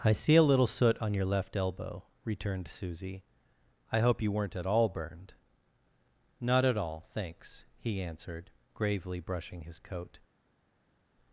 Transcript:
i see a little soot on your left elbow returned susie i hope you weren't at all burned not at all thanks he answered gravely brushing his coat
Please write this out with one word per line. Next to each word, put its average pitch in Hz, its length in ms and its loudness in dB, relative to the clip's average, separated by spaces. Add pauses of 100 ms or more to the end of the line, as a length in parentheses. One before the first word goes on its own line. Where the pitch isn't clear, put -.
i 110 100 6
see 151 220 4
a 165 60 10
little 139 240 6
soot 113 340 2
on 107 140 -2
your 98 120 0
left 95 300 -2
elbow 92 500 -4 (200)
returned 98 420 -4
susie 92 540 -8 (720)
i 113 80 2
hope 120 200 4
you 107 120 0
weren't 101 240 -2
at 90 100 -6
all 107 240 4
burned 85 460 -10 (1040)
not 127 260 2
at 127 100 2
all 80 380 -4
thanks - 520 -8 (120)
he 101 240 -4
answered 85 480 -8 (240)
gravely 92 460 -2
brushing 87 420 -6
his 80 160 -12
coat - 400 -10 (1160)